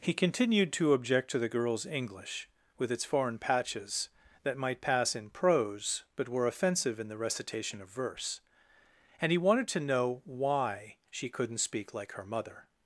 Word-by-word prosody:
He 175 - 0
continued 200 - +4
to 155 -3 +5
object 130 0 +3
to - - 0
the 115 - 0
girl's 120 -2 0
English, 120 -10 -6 0.3
with 125 -1 -1
its 120 - 0
foreign 130 -6 +1
patches 125 +2 0 0.3
that 135 -2 -2
might 130 -1 -2
pass 125 -1 +3
in 105 -3 -9
prose 105 - +2
but - - -3
were 120 0 +1
offensive 180 - +1
in 110 - -6
the 110 0 -10
recitation 110 -1 -3
of 95 -1 -16
verse, 130 +6 -4 0.8
and 165 0 +3
he 175 - +6
wanted 210 +8 +5
to 190 - 0
know 125 -3 +1
why 130 -6 -1 0.2
she 130 - -5
couldn't 115 -2 -4
speak 105 - -1
like 100 - -8
her 100 - -10
mother. 110 +1 -7
125 Hz, 175 wpm, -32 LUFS, 115-145 Hz, 0.8 s, he